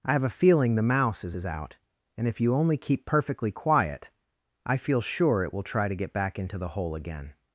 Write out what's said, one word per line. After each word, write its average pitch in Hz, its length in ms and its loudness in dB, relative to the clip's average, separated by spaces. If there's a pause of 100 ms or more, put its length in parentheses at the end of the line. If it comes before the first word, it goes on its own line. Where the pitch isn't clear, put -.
"I 135 100 0
have 139 100 2
a 131 60 0
feeling 139 460 6
the 110 60 2
mouse 123 420 0
is 90 140 -6
is 90 140 -6
out, 78 300 -8 (400)
and 117 100 -2
if 113 140 -4
you 117 120 4
only 156 240 2
keep - 300 -2
perfectly 131 460 -2
quiet 101 580 0 (560)
I 127 100 0
feel 127 240 0
sure 113 440 0
it - 80 -6
will 95 100 -6
try 104 240 -2
to 98 80 -2
get 90 180 -6
back 98 240 -4
into 95 220 -6
the 87 160 -6
hole 85 220 -4
again. 76 380 -10 (200)